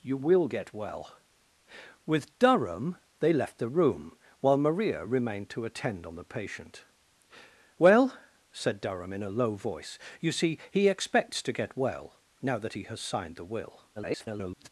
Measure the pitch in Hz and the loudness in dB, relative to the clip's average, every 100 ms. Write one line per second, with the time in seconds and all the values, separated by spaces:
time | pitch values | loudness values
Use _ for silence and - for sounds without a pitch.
0 | 120 135 143 185 156 110 - 104 101 80 | -4 -2 4 6 4 -2 -6 -8 -8 -8
1 | - - _ _ _ _ _ - - - | -12 -18 _ _ _ _ _ -20 -20 -14
2 | - 156 - _ 247 247 101 85 151 180 | -2 -2 -2 _ 6 6 2 -4 -6 -6
3 | _ _ 156 147 110 - 117 151 151 82 | _ _ 2 2 0 -4 -2 4 4 2
4 | 78 - _ _ 135 139 147 170 208 80 | -10 -18 _ _ 4 4 4 2 -2 -2
5 | 92 127 120 101 101 - 113 - 135 95 | -2 0 0 -6 -8 -8 -8 -4 -6 -6
6 | 85 82 87 120 95 - 82 - - _ | -10 -14 -10 -10 -8 -10 -14 -20 -20 _
7 | _ _ _ - - _ _ _ 170 220 | _ _ _ -20 -20 _ _ _ 8 10
8 | 262 - - _ _ - 127 101 113 95 | 6 0 -20 _ _ -4 -4 -2 -4 -4
9 | 90 98 104 104 120 101 113 78 - - | -6 -6 -4 -2 -2 -2 -6 -8 -12 -16
10 | - - 165 147 170 156 - 196 196 190 | -18 -6 -4 0 -2 -2 -4 2 2 2
11 | - 240 - - - 120 107 - 127 73 | 0 0 0 -6 -6 -4 -6 -2 -4 -4
12 | 71 _ _ _ 131 117 107 107 92 110 | -14 _ _ _ -4 -4 -4 -8 -10 -10
13 | - 110 85 82 87 110 - - _ 107 | -6 -6 -6 -12 -8 -8 -8 -16 _ -12
14 | 104 - - 104 92 92 - | -8 -6 -6 -8 -8 -10 -16